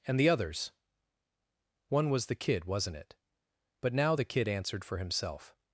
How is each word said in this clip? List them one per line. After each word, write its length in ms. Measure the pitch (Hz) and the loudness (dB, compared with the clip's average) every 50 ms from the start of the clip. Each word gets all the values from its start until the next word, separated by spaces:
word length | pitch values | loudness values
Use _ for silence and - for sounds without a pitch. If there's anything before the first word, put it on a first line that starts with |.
| _ | _
"And 140 | - 131 131 | 0 2 4
the 100 | 139 165 | 6 6
others? 420 | 170 123 98 80 80 - - - _ _ _ _ _ _ _ _ _ _ _ _ _ _ _ _ _ _ _ _ _ _ _ _ | 6 4 0 -4 -4 -8 -10 -10 _ _ _ _ _ _ _ _ _ _ _ _ _ _ _ _ _ _ _ _ _ _ _ _
One 200 | 139 143 156 147 | 0 2 2 2
was 160 | 135 127 - | 0 0 0
the 100 | - 117 | -2 -6
Kid, 300 | - - - 123 92 82 | -4 0 0 0 0 0
wasn't 300 | 90 95 101 - 95 80 | -2 -2 -2 -2 -4 -6
it?..." 200 | 73 - _ - _ _ _ _ _ _ _ _ _ _ _ _ _ | -10 -12 _ -20 _ _ _ _ _ _ _ _ _ _ _ _ _
But 120 | - 127 120 | -4 0 2
now 220 | 135 147 156 160 | 2 2 2 2
the 100 | 151 123 | 0 0
Kid 240 | - - 131 113 | 0 0 0 2
answered 360 | 104 101 98 95 - - 98 - | 2 0 -2 -4 -4 -6 -8 -6
for 140 | - 104 | -6 -6
himself. 580 | 92 95 87 87 - - - 71 73 - - _ _ _ _ | -4 -4 -4 -4 -4 -4 -4 -8 -10 -14 -20 _ _ _ _